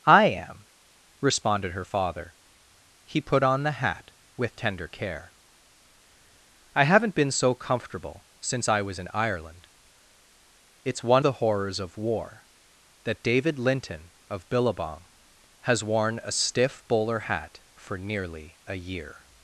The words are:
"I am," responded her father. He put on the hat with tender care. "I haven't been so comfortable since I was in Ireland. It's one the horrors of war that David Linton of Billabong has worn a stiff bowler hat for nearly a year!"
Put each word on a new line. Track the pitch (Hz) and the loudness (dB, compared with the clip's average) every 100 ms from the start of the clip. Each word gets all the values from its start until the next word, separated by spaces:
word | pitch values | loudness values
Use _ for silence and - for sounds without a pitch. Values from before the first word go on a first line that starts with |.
"I | - 180 | 10 10
am," | 202 90 82 - - _ _ _ _ _ | 8 2 -8 -16 -20 _ _ _ _ _
responded | 139 - 113 104 92 | 0 2 2 0 0
her | 92 | -6
father. | 90 101 90 85 80 _ _ _ _ _ _ _ | -4 -2 -2 -4 -14 _ _ _ _ _ _ _
He | - 156 | -6 -4
put | - 135 | 2 2
on | 131 135 | 4 2
the | 151 | -2
hat | 127 104 85 - _ _ | -2 -4 -4 -12 _ _
with | - 117 | -6 -6
tender | - 113 90 80 | -4 -6 -6 -12
care. | - 104 76 - _ _ _ _ _ _ _ _ _ _ _ _ _ _ | -8 -8 -8 -14 _ _ _ _ _ _ _ _ _ _ _ _ _ _
"I | 143 | 2
haven't | 143 202 226 | 6 6 4
been | 156 143 | 0 0
so | - 127 | 2 0
comfortable | 123 - 127 - 92 78 78 - _ | 0 -2 -2 -2 -12 -12 -14 -20 _
since | - 127 117 | -6 -2 0
I | 104 | 0
was | 98 92 | 0 -6
in | 90 | -6
Ireland. | 107 113 90 80 85 - _ _ _ _ _ _ _ _ _ _ _ | -2 -2 -4 -8 -18 -20 _ _ _ _ _ _ _ _ _ _ _
It's | 131 - | -8 -6
one | 117 127 | 4 4
the | 143 | 4
horrors | 127 117 101 98 98 | 2 0 0 -2 -6
of | 92 - | -10 -6
war | 110 107 - - - _ _ _ _ _ | -4 -4 -6 -16 -20 _ _ _ _ _
that | - 107 | -8 -4
David | 120 123 151 143 | 2 2 0 0
Linton | 123 131 - 82 85 _ _ | 0 -2 -6 -14 -16 _ _
of | 101 - | -12 -2
Billabong | 123 123 90 80 78 - _ _ _ _ _ | 0 0 0 -8 -10 -18 _ _ _ _ _
has | - 113 | 0 0
worn | 107 110 110 113 | 2 0 0 -2
a | - | -6
stiff | - - - 131 - - | -4 -2 0 0 -2 -2
bowler | 113 110 113 | 0 0 -4
hat | - 90 73 - - - | -4 -6 -6 -20 -20 -20
for | - 95 | -10 -8
nearly | 98 104 90 80 80 _ - | -4 -6 -6 -10 -16 _ -12
a | 95 | -10
year!" | 90 90 73 - - - | -8 -10 -10 -18 -20 -20